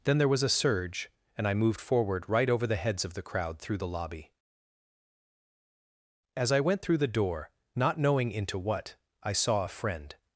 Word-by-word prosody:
Then 140 +1 +4
there 145 -1 +5
was 135 0 +3
a 135 - +3
surge, 90 -4 +1 0.3
and 110 -2 0
I 100 - +2
moved 110 0 +2
forward 100 -8 0
right 115 +4 +3
over 120 0 +2
the 115 -2 +1
heads 105 -3 -1
of 95 -3 -8
the - - -7
crowd 80 -3 -5
through 105 +5 -4
the 95 -1 -5
lobby. 85 -3 -8 2.0
As 125 0 +1
I 140 0 +5
went 185 +6 +1
through 165 -2 +2
the 145 - +3
door, 105 -7 -2 0.3
not 130 +6 +2
knowing 140 -5 +3
into 100 -2 -4
what, 110 +4 -4 0.3
I - - -3
saw - - +3
a - - -5
friend. 75 -2 -6
110 Hz, 190 wpm, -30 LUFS, 95-130 Hz, 2.0 s, there